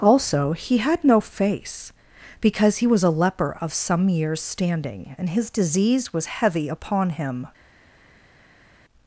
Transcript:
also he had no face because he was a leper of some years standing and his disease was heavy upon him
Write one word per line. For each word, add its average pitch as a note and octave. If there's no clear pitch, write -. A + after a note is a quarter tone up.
also E3+
he A#3+
had D4
no A#3
face -
because G#3+
he A#3+
was A3+
a F3
leper D#3+
of D#3+
some F#3
years D#3
standing C#3+
and F3
his G#3
disease G#3
was E3
heavy E3
upon F#3+
him C3+